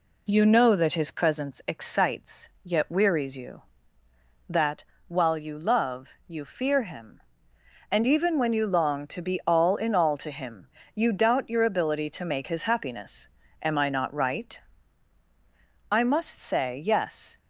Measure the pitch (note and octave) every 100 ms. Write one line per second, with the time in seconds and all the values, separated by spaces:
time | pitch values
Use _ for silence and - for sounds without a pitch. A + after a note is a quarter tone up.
0 | _ _ - G#3 G#3+ A3 A#3+ F#3+ D#3+ E3+
1 | D3+ - E3 D3+ C#3+ - - E3 - -
2 | E3+ A#2+ - - - _ E3+ E3 - F3
3 | G#3 E3 C#3 C3 B2 - _ _ _ _
4 | _ _ _ _ - E3+ D3 D3+ - _
5 | - F3 E3 D#3+ D3+ D3+ E3+ A#3+ C3+ B2+
6 | C3 - - D#3 C#3+ - C4 C#4+ G3+ C3
7 | A2 - _ _ _ _ _ - _ G#3+
8 | A#3 D4 E4+ D#4 A#3+ A3 G#3+ F3+ D3+ C#3+
9 | D3 - E3+ F#3 - E3 E3+ G3+ A3+ G3+
10 | D#3+ C#3+ D#3+ C#3+ C3 G#2+ - - - -
11 | A#3 F#3+ A3 B3+ A3+ A#3 A3+ F#3 D#3 D3+
12 | D3+ - F3 C#3 C3+ E3 - A#3 C3+ A2+
13 | G2+ - - _ _ _ D#3 D3+ C#3+ C3+
14 | C3 D3 B2+ D3+ A#3+ - _ _ _ _
15 | _ _ _ _ _ _ _ _ _ G#3+
16 | A#3+ D4 E4 - - E3+ B2+ B2+ E3+ G3+
17 | A2+ - - -